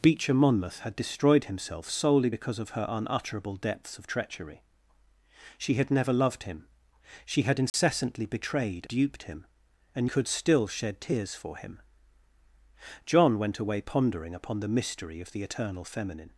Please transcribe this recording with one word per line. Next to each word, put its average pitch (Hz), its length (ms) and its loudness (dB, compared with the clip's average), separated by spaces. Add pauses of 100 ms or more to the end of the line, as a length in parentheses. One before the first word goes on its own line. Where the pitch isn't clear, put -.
Beecher 151 320 4
Monmouth 127 460 4
had 110 160 -8
destroyed 143 480 4
himself 85 440 -8
solely 143 440 4
because 113 280 -4
of 110 140 -8
her 110 180 -4
unutterable 107 680 -4
depths - 420 -6
of 107 80 -18
treachery. 80 560 -6 (920)
She - 160 0
had 127 180 2
never 131 220 4
loved 127 300 2
him; 82 260 -10 (560)
she - 160 0
had 127 180 2
incessantly 131 680 0
betrayed 107 640 -4
duped 139 360 0
him, 78 220 -12 (500)
and 120 140 0
could 120 240 0
still 139 360 4
shed - 360 -6
tears 113 340 -4
for - 220 -10
him! 95 240 -14 (1200)
John 151 320 6
went 104 220 0
away 104 220 0
pondering 90 520 0
upon 104 280 -4
the 104 120 -2
mystery 85 460 -4
of - 140 -12
the 101 100 -6
eternal 98 400 -6
feminine. 85 540 -8